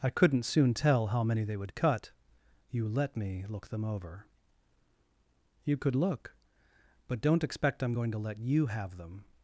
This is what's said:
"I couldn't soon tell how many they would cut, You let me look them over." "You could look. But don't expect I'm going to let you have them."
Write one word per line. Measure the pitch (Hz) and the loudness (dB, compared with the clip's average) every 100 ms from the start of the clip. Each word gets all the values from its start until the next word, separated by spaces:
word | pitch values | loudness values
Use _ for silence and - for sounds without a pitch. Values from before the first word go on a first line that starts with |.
"I | 131 | -2
couldn't | - 175 135 | 4 4 4
soon | 113 - 131 | 2 4 4
tell | 113 151 127 107 | 4 4 4 2
how | 120 | 0
many | 113 110 | 2 0
they | 107 104 | -2 -4
would | 101 | -6
cut, | - 160 113 - _ _ _ _ _ _ | 0 0 0 -6 _ _ _ _ _ _
You | 120 107 | -4 -2
let | 117 143 | 0 -2
me | - 98 92 98 | -4 -4 -6 -8
look | 107 - | -10 -8
them | 107 | -6
over." | 107 104 87 90 - _ _ _ _ _ _ _ _ _ _ _ _ _ | -4 -4 -8 -14 -18 _ _ _ _ _ _ _ _ _ _ _ _ _
"You | - 143 | -4 0
could | 143 | 0
look. | 127 185 143 - _ _ _ _ _ _ _ - | 2 0 -2 -10 _ _ _ _ _ _ _ -8
But | 120 | -2
don't | 151 165 | 2 2
expect | 156 - 147 - | 0 0 -2 0
I'm | 123 | -2
going | 120 117 | 0 -2
to | 110 | -2
let | 107 104 | -6 -6
you | 120 151 139 | 0 2 2
have | 110 95 90 | -2 -6 -10
them." | 85 92 - _ | -14 -16 -18 _